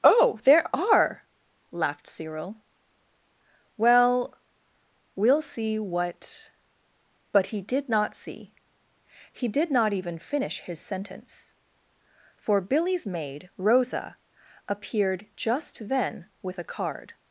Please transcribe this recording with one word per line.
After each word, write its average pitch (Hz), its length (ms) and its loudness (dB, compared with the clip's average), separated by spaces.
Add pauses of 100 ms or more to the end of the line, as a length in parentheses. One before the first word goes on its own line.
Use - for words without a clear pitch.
"Oh, 254 400 6
there 302 300 6
are," 262 540 2 (440)
laughed 156 360 -4
Cyril. 165 560 -8 (1120)
"Well, 247 580 4 (800)
we'll 254 260 4
see 220 360 -4
what" 175 760 -6 (800)
But 190 160 4
he 208 140 -6
did 262 280 -4
not 214 260 0
see. - 400 -12 (760)
He - 160 -4
did 269 220 0
not 226 240 2
even 180 240 -4
finish - 440 -4
his 170 180 -8
sentence; - 760 -8 (840)
for 202 240 2
Billy's 339 440 0
maid, 160 520 -6
Rosa, 226 600 0 (520)
appeared 202 680 -2
just 226 540 -4
then 180 400 -2 (120)
with 185 180 -6
a 175 40 -8
card. - 520 -8 (160)